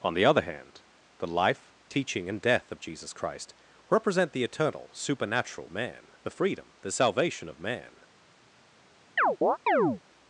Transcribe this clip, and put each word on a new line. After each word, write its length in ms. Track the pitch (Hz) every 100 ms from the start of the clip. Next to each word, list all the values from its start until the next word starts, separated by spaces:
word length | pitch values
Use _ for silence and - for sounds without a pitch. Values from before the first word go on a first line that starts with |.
On 120 | 95
the 100 | 85
other 160 | 113 147
hand, 400 | 85 73 65 - - _ _ _
the 80 | 87
life, 460 | 85 95 131 - _ _
teaching, 400 | 143 131 107 90
and 140 | 104
death 300 | 120 120 -
of 80 | -
Jesus 340 | - 78 -
Christ 400 | - 82 71 - - - - _
represent 440 | 208 208 180 175
the 100 | 131
eternal, 460 | 120 - 151 69 64
supernatural 760 | - - 139 104 120 - - 67
man, 380 | 90 117 62 - -
the 80 | -
freedom, 440 | - 139 127 - _
the 100 | 98
salvation 560 | - 123 95 165 - 80
of 120 | 71
man. 380 | 92 117 64 - - _ _ _ _ _ _ _ _ _ _ - 466 440 440 - - 349 349 208 _ _